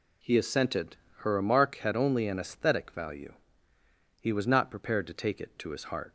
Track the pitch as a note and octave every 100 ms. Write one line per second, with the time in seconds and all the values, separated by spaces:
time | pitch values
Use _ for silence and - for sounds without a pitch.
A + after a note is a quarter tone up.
0 | _ _ - A#2 - C#3 B2+ F#2+ E2 -
1 | _ - G#2+ G2+ G2 B2+ C#3 - A2 G#2+
2 | C#3 B2 G#2 F#2+ F2+ - D#3+ A#2 - -
3 | D#2+ D2 C#2+ - _ _ _ _ _ _
4 | _ _ A#2 G#2 G2+ C3 - G#2 - A2
5 | E2 E2+ A2 - - - E2+ C#2+ - E2
6 | -